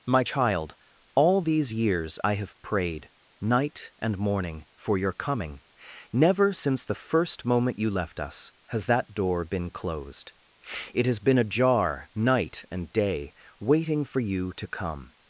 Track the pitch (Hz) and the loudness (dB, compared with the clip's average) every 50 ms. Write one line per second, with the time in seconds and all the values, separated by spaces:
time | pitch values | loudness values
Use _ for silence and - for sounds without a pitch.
0 | _ 123 127 131 123 - - 139 127 113 98 85 78 76 - _ _ _ _ _ | _ 2 2 2 2 2 0 2 2 2 2 0 -2 -6 -12 _ _ _ _ _
1 | _ _ _ 139 151 175 190 196 170 160 156 156 147 117 113 113 113 107 92 85 | _ _ _ 4 4 6 4 4 2 2 2 2 0 0 0 0 2 2 2 0
2 | 80 80 - - - 104 104 101 101 - - _ - - 110 101 90 87 80 76 | -2 -4 -4 -2 0 0 0 -2 -4 -8 -10 _ -8 -2 -2 0 0 0 -4 -6
3 | - - _ _ _ _ _ _ 98 110 120 127 143 147 _ - - - _ _ | -10 -16 _ _ _ _ _ _ 0 0 2 2 0 -2 _ -10 -14 -14 _ _
4 | - 113 104 92 104 101 101 98 92 85 80 80 80 _ _ _ - - 104 95 | -4 -2 -2 0 0 0 0 0 -2 -4 -6 -10 -14 _ _ _ -2 0 0 2
5 | 95 95 90 - - - 139 120 85 76 73 71 _ _ _ _ - - - - | 2 -2 -2 -4 -4 -4 -4 -4 -4 -6 -8 -14 _ _ _ _ -20 -20 -20 -20
6 | - - - 123 151 175 190 190 202 202 190 - - 143 135 127 - - 104 - | -14 -4 2 4 4 4 6 4 2 2 2 0 0 0 0 0 0 -4 -4 -6
7 | - - - 160 175 170 - - - 120 123 120 123 127 - - 107 110 98 92 | -4 0 2 2 2 2 -4 -4 0 2 2 2 2 0 0 0 -2 0 0 -2
8 | 85 80 - - 76 69 - - - - _ _ _ - - 110 98 - 117 127 | -4 -4 -6 -8 -8 -6 -4 -4 -4 -6 _ _ _ -6 -6 -4 0 2 0 0
9 | - - 101 107 95 92 90 87 85 82 98 90 87 87 - - - 90 80 76 | 0 -4 -4 -2 0 0 0 0 -2 -2 -4 -4 -4 -6 -8 -6 -6 -4 -4 -4
10 | 69 71 - - - - _ _ _ _ _ _ - - - - - - - - | -8 -8 -10 -10 -10 -10 _ _ _ _ _ _ -16 -12 -10 -10 -10 -4 -2 0
11 | 117 127 120 107 - 135 131 127 117 107 - 117 127 127 127 110 92 82 71 69 | 2 2 0 2 2 4 4 4 2 2 0 2 4 4 4 4 4 2 0 -4
12 | - - _ 107 110 127 131 120 87 - - - - _ - 92 87 - - 110 | -10 -8 _ 0 2 4 4 2 0 -2 -6 -14 -12 _ -6 -6 -6 -2 0 0
13 | 104 101 90 73 71 71 _ - - - - _ 101 113 147 160 165 156 156 151 | 2 2 0 -2 -6 -10 _ -20 -20 -20 -16 _ 2 2 4 4 4 0 -2 -2
14 | 143 - - 131 120 101 95 92 92 92 87 - 104 - - - 101 82 78 71 | -2 -2 -2 -2 0 0 0 -2 -2 -4 -6 -8 -10 -10 -8 -6 -6 -6 -6 -8
15 | 65 64 _ _ _ | -12 -18 _ _ _